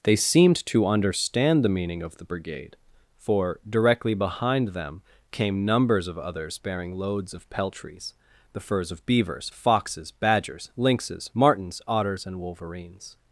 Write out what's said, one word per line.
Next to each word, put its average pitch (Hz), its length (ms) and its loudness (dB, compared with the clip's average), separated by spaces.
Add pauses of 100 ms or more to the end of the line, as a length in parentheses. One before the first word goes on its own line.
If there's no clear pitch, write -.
They 107 120 4
seemed 175 500 6
to 107 220 4
understand 117 760 2
the 98 120 2
meaning 85 260 -4
of 82 160 -10
the 87 80 -16
brigade; 80 500 -10 (440)
for, 95 400 0 (100)
directly 113 460 2
behind 117 540 -2
them 87 340 -10 (260)
came 101 340 -2
numbers 107 440 2
of 85 100 -8
others 80 400 -8
bearing 90 420 -8
loads 98 360 -6
of 90 160 -18
peltries - 640 -8 (400)
the 98 80 -8
furs 90 320 -4
of 82 120 -12
beavers, 98 460 0
foxes, - 600 0
badgers, 107 640 0
lynxes, 120 580 -2
martens, 110 540 2
otters, 101 380 -2
and 92 120 -10
wolverines. 87 800 -12 (160)